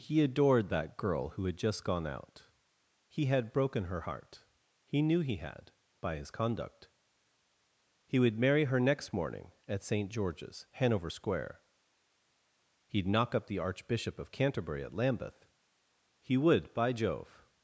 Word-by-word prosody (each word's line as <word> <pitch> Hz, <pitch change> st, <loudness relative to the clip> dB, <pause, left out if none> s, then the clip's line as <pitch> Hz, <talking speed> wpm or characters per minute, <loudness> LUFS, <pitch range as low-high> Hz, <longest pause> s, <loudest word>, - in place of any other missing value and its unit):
He 155 Hz, 0 st, +3 dB
adored 130 Hz, -6 st, +5 dB
that -, -, -2 dB
girl -, -, -1 dB
who 95 Hz, -, -6 dB
had 90 Hz, -3 st, -2 dB
just 110 Hz, +2 st, -1 dB
gone 90 Hz, -5 st, -1 dB
out; 70 Hz, -3 st, -11 dB, 0.6 s
he 155 Hz, -, -2 dB
had 130 Hz, -4 st, +1 dB
broken 135 Hz, -5 st, +1 dB
her 85 Hz, -1 st, -5 dB
heart, -, -, -10 dB, 0.4 s
he 140 Hz, -, -1 dB
knew 160 Hz, +3 st, +4 dB
he 130 Hz, -9 st, -1 dB
had, -, -, -12 dB, 0.3 s
by 80 Hz, -, -3 dB
his 70 Hz, -2 st, -11 dB
conduct; 115 Hz, 0 st, -4 dB, 1.2 s
he -, -, +1 dB
would 120 Hz, -3 st, +4 dB
marry 140 Hz, +5 st, +6 dB
her 130 Hz, -3 st, +2 dB
next 140 Hz, +3 st, +2 dB
morning -, -, -5 dB, 0.2 s
at 100 Hz, -1 st, -4 dB
Saint 105 Hz, -2 st, -2 dB
George's, 95 Hz, -8 st, -5 dB, 0.2 s
Hanover 105 Hz, -, +2 dB
Square; -, -, -5 dB, 1.3 s
he'd 100 Hz, -3 st, -1 dB
knock 115 Hz, +5 st, +3 dB
up -, -, -1 dB
the 100 Hz, -4 st, -4 dB
Archbishop 105 Hz, +5 st, -3 dB
of -, -, -11 dB
Canterbury 105 Hz, -, -1 dB
at -, -, -10 dB
Lambeth: 120 Hz, -1 st, -2 dB, 0.7 s
he 130 Hz, -, +2 dB
would, 160 Hz, +3 st, +5 dB
by 120 Hz, +2 st, +2 dB
Jove! 115 Hz, -1 st, -4 dB
115 Hz, 155 wpm, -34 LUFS, 95-135 Hz, 1.3 s, marry